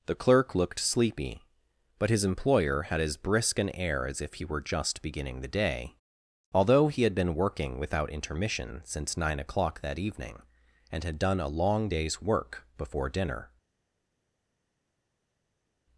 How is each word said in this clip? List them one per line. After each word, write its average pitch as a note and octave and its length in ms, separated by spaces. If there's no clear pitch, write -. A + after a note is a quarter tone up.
The E2+ 80
clerk B2+ 400
looked F2 240
sleepy, A2 640
but G#2+ 100
his A2 140
employer F#2 600
had D#2+ 160
as D2+ 180
brisk A2 420
an G2+ 100
air D2 380
as C#2 120
if D2 160
he - 100
were D#2 160
just - 420
beginning C#2 380
the C2+ 60
day; C2+ 480
although B2 340
he C#3+ 160
had G#2 100
been F2 220
working D2+ 420
without D2 320
intermission D2 760
since - 320
nine D#2 240
o'clock D#2 420
that D2 180
evening, C#2+ 420
and E2 140
had D#2+ 140
done F#2+ 220
a D2 80
long G2 420
day's D#2+ 340
work - 540
before C#2+ 320
dinner. C#2 440